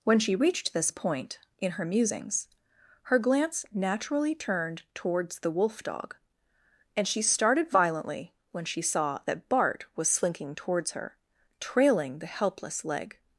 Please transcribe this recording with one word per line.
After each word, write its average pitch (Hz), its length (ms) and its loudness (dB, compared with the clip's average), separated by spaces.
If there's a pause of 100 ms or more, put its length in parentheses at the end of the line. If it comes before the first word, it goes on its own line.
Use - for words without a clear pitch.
When 220 160 6
she 208 160 2
reached 294 380 2
this 165 180 0
point - 480 -4 (200)
in 185 120 -2
her 170 140 -4
musings 208 640 0 (560)
her 254 140 4
glance 277 540 2
naturally 214 640 -2
turned 165 480 -4 (100)
towards 175 460 -4
the 170 100 -2
wolf 202 320 0
dog, - 340 -8 (800)
and 202 120 0
she 220 140 -2
started 262 480 2
violently 160 640 0 (180)
when 170 120 -6
she - 180 -4
saw 151 440 -2
that - 220 -4
Bart 226 380 2 (100)
was 160 140 -2
slinking 156 460 -2
towards 175 360 -2
her, - 240 -10 (440)
trailing 180 580 2
the 170 80 -10
helpless - 580 -4
leg. 156 340 -6 (200)